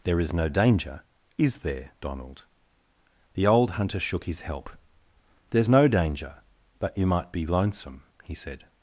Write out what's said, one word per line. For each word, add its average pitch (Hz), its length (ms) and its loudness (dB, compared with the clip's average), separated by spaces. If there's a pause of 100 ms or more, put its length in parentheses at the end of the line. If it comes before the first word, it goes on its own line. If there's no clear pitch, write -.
"There 87 160 2
is 78 140 0
no 82 160 0
danger, 92 540 2 (340)
is 143 220 0
there, 69 420 -8
Donald?" 67 460 -10 (880)
The 95 120 2
old 117 260 4
hunter 98 260 -2
shook - 260 -4
his 87 180 -6
help. - 280 -10 (800)
"There's 113 180 2
no 135 200 6
danger, 78 540 -2 (360)
but - 180 -4
you 95 100 0
might 87 260 0
be 82 140 -4
lonesome," 87 580 -2 (200)
he 85 100 -12
said. 69 300 -14 (180)